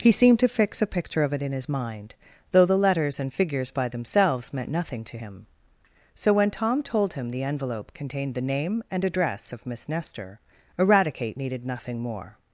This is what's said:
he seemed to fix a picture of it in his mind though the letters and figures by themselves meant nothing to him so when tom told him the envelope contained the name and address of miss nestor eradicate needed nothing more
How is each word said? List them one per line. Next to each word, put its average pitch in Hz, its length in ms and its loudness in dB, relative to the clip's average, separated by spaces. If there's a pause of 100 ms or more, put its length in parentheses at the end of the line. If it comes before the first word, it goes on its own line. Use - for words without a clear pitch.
he 233 100 8
seemed 240 280 6
to 247 80 4
fix - 340 0
a 208 60 2
picture - 340 -2
of 143 100 2
it 139 120 -4
in 139 80 -4
his 131 180 -4
mind 117 460 -6 (380)
though 185 120 10
the 190 140 4
letters 165 420 2
and 135 140 -4
figures 143 360 -2
by 127 200 -2
themselves 131 640 0
meant 127 160 -4
nothing 139 340 -4
to - 140 -12
him 104 320 -12 (680)
so - 180 2
when 202 200 4
tom 247 320 -2
told 208 300 0
him 120 160 -6
the 127 120 -4
envelope 135 520 -4
contained 139 420 -6
the 127 60 -2
name 147 500 -2
and 180 120 -2
address 170 480 -2
of - 140 -12
miss 120 240 -6
nestor 110 500 -4 (380)
eradicate 180 640 2
needed 127 280 -6
nothing 123 360 -6
more 110 360 -8 (160)